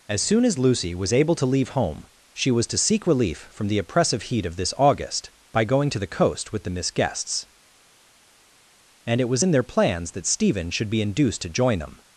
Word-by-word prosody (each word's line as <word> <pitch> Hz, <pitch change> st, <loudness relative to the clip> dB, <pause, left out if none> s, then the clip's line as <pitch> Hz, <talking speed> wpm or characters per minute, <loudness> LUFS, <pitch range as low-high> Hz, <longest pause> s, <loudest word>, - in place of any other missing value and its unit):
As 105 Hz, 0 st, 0 dB
soon 225 Hz, +5 st, +4 dB
as 235 Hz, -, +1 dB
Lucy 125 Hz, -9 st, +2 dB
was 95 Hz, +5 st, -3 dB
able 155 Hz, +7 st, +4 dB
to 145 Hz, -, -1 dB
leave 130 Hz, -2 st, +1 dB
home, -, -, -3 dB, 0.3 s
she 135 Hz, -, 0 dB
was 115 Hz, -2 st, +2 dB
to -, -, -4 dB
seek 210 Hz, 0 st, +3 dB
relief 125 Hz, -, 0 dB
from 105 Hz, -, -6 dB
the 105 Hz, 0 st, 0 dB
oppressive 160 Hz, -, +1 dB
heat 110 Hz, -7 st, -3 dB
of 85 Hz, -1 st, -7 dB
this 90 Hz, -1 st, -2 dB
August -, -, +2 dB, 0.2 s
by 110 Hz, 0 st, +2 dB
going 135 Hz, +5 st, +1 dB
to 115 Hz, -, -4 dB
the 100 Hz, -, -5 dB
coast -, -, -1 dB
with -, -, -6 dB
the -, -, -7 dB
Miss 90 Hz, -2 st, -3 dB
Guests; -, -, -2 dB, 1.6 s
and 115 Hz, +2 st, +1 dB
it 125 Hz, -, 0 dB
was 130 Hz, +4 st, +2 dB
in 185 Hz, -, +4 dB
their 130 Hz, -5 st, +4 dB
plans 85 Hz, -, 0 dB
that -, -, -9 dB
Stephen 175 Hz, -, +1 dB
should 105 Hz, +4 st, -3 dB
be 110 Hz, -1 st, 0 dB
induced 105 Hz, +3 st, 0 dB
to 90 Hz, -, -6 dB
join 120 Hz, +1 st, +1 dB
them. 70 Hz, -4 st, -12 dB
120 Hz, 215 wpm, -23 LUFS, 100-140 Hz, 1.6 s, soon